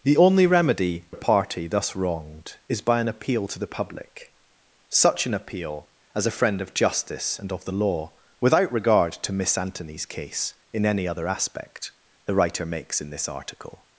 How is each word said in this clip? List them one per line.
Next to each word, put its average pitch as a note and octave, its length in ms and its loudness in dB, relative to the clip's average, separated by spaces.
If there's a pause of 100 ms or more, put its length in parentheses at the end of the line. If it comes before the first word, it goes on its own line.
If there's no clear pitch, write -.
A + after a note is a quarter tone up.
The C#3+ 140 4
only F#3 300 8
remedy A#2 640 2
a - 60 -14
party G2 500 2
thus G2 300 -2
wronged E2 600 -4 (100)
is C3 140 -4
by A#2 180 2
an A#2 80 -2
appeal A2 400 -2
to - 100 -10
the G2+ 80 -4
public. - 680 -10 (560)
Such - 360 2
an A#2+ 80 -2
appeal, E2 540 -6 (260)
as G#2 120 0
a A2+ 60 2
friend G2+ 280 0
of F#2+ 140 -8
justice - 680 -2
and G2 100 -8
of F#2 140 -6
the F#2 80 -6
law, F#2 400 -2 (300)
without D3+ 320 4
regard G#2 400 4
to - 180 -8
Miss F#2+ 260 0
Anthony's E2+ 460 -8
case - 520 -8 (180)
in G#2+ 120 2
any G2 220 2
other E2+ 200 -4
aspect, - 640 -8 (340)
the G2 100 0
writer F2 300 2
makes E2 340 -6
in D2 100 -8
this D2+ 160 -8
article. C#2 600 -12 (140)